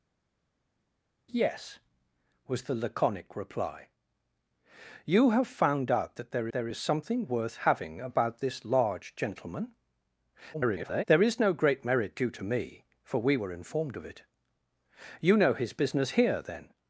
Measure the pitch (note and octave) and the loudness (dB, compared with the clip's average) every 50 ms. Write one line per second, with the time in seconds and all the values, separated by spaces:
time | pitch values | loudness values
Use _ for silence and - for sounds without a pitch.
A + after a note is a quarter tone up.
0 | _ _ _ _ _ _ _ _ _ _ _ _ _ _ _ _ _ _ _ _ | _ _ _ _ _ _ _ _ _ _ _ _ _ _ _ _ _ _ _ _
1 | _ _ _ _ _ _ A#3+ A#3+ G#3+ C#3 D#2 - - - - - _ _ _ _ | _ _ _ _ _ _ -2 0 0 0 0 -6 -14 -16 -18 -20 _ _ _ _
2 | _ _ _ _ _ _ _ _ _ - C3 A#2 - - C3 A2+ A#2 A2 - - | _ _ _ _ _ _ _ _ _ -4 -4 -4 -2 -4 -4 -2 -4 -4 0 2
3 | D#3 B2 G2+ F2+ - _ - G#2 F#2+ _ - - F#2+ D#2+ D2 D2+ - _ _ _ | 2 2 0 -2 -10 _ -10 -10 -10 _ -4 -4 -4 -4 -6 -12 -20 _ _ _
4 | _ _ _ _ _ _ _ _ _ _ _ _ _ _ - - - - - - | _ _ _ _ _ _ _ _ _ _ _ _ _ _ -20 -20 -20 -20 -20 -14
5 | _ - E3 G#3+ C4+ B3+ G#3 A#3+ B3+ - - - F3 D3 C#3+ C#3+ C3 B2+ B2 A2 | _ 2 4 6 6 6 4 4 0 0 0 2 2 4 4 0 0 0 0 0
6 | F2 - _ - A#2+ _ - B2 A2+ A2+ - B2+ A#2 A#2 G#2+ - - - D3+ D#3 | 0 -4 _ -14 -12 _ -4 -4 -4 -2 -4 -4 -4 -4 -6 -4 -2 0 -2 -2
7 | D3+ - A#3 B3+ G#3+ B2+ B2 A#2 A2 A2+ - - - D#3+ C#3 - F#2+ D#2 D#2+ F#2 | -2 -4 -4 -4 -2 -2 -2 -2 -2 -4 -6 0 2 2 2 2 -2 -10 -10 -10
8 | B2+ B2+ - C3+ A#2 A#2 A2+ _ C3+ C3 A#2+ - - G#2+ B2 C3 A#2+ G#2+ F#2+ E2+ | -12 -2 0 0 0 0 -2 _ -4 -4 -4 -6 -4 0 2 2 2 2 0 -4
9 | - - _ - C3 A2 F2+ - - E2+ E2+ C#3+ G#3+ B3+ _ _ _ _ _ _ | -10 -16 _ -6 -6 -6 -6 -8 -10 -8 -6 -6 -8 -8 _ _ _ _ _ _
10 | _ _ _ _ _ _ _ - - - - D#3 C3+ A#2 G2 E2 E2+ - - C#3 | _ _ _ _ _ _ _ -20 -20 -12 -4 -2 0 0 0 -2 -6 -4 -4 -4
11 | - - D#3+ E3 G3+ A#3+ A3+ - A3+ G3+ F3 - D#3 D3 C3 - - A#2+ C3 B2+ | 4 4 6 6 6 2 2 2 0 0 2 4 2 2 2 2 0 0 2 2
12 | G#2+ F#2 _ - C3 A#2 A2+ - G2+ G2+ A#2+ A#2+ E2+ - - - _ _ _ _ | 2 -2 _ -4 -4 -4 -4 -6 -4 -2 -2 -2 -4 -6 -12 -20 _ _ _ _
13 | _ - - A#2+ G#2+ C3+ C#3+ B2 G#2 F#2 F2+ E2+ F2+ - - D#3 D#3+ C#3+ A2 F#2+ | _ -4 -4 0 2 2 0 0 -2 -6 -6 -10 -12 -6 -6 -6 -6 -4 -8 -10
14 | D#2 E2 - - - _ _ _ _ _ _ _ _ _ _ _ _ _ _ - | -12 -12 -16 -16 -20 _ _ _ _ _ _ _ _ _ _ _ _ _ _ -20
15 | - - - - - E3 G#3+ A3 F3+ C#3 A#2 - B2 G#2+ - - D3+ C3+ - C#3 | -20 -20 -12 0 4 4 6 6 6 4 4 2 -2 -4 0 0 0 2 2 0
16 | C3+ - - - B3 G3+ A#2+ E2+ - - E2 D#2 - _ _ _ _ | 0 2 4 4 4 4 2 -2 -4 -8 -12 -12 -14 _ _ _ _